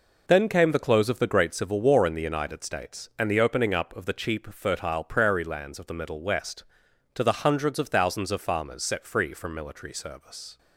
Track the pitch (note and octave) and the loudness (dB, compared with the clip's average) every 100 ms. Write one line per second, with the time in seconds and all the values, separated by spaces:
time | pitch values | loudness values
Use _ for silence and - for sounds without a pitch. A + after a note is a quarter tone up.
0 | _ _ - F#3 G#3+ F3+ E3 C#3+ - A2 | _ _ 4 4 6 4 4 4 4 4
1 | G#2+ A#2+ A#2 G2+ E2+ - F#2 G#2 A#2+ C#3 | 4 0 2 4 2 0 -4 2 4 6
2 | F2 D#2+ D#2+ D#2 D2+ D2+ - D2 - - | 4 0 -4 -2 -4 -8 -10 -10 -10 -16
3 | - - G#2+ G#2+ A#2 C3 A2+ F2+ D#2+ - | -18 -6 0 2 2 2 0 0 -2 -8
4 | F#2 - - A2 - - G#2 F2 F2+ D#2+ | -8 -6 -4 -4 -6 -6 -2 -2 -2 -4
5 | - A#2+ A2 F#2+ E2 D2+ C#2+ C#2+ - E2 | -2 2 2 2 -2 -8 -10 -14 -10 -8
6 | D#2+ D#2 F2 F#2 - - _ _ _ _ | -8 -6 -2 -2 -4 -14 _ _ _ _
7 | _ - A2+ - D3 D3 D3 C3+ C3 G#2 | _ 0 0 2 2 2 0 -4 0 2
8 | F2+ G#2+ F#2+ G2+ - E2 D2 B1 - F#2+ | 2 0 -4 -4 -2 -4 -4 -8 -6 -6
9 | - A2+ D#2+ - F2 D#2+ D2 - D2+ - | -2 -2 -2 -6 -10 -8 -10 -12 -12 -12
10 | F2+ C2 - - - - _ | -12 -16 -18 -18 -18 -20 _